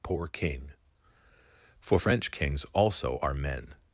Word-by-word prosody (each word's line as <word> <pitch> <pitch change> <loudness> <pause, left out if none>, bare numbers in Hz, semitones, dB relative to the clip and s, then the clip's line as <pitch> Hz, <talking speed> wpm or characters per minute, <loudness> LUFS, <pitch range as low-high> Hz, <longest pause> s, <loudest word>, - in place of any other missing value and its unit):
Poor 85 -2 -3
King; 70 -7 -5 1.1
for - - +3
French - - +3
Kings 70 -1 -1
also 100 -1 +3
are 70 - 0
men! 70 -2 -6
70 Hz, 120 wpm, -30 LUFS, 70-90 Hz, 1.1 s, for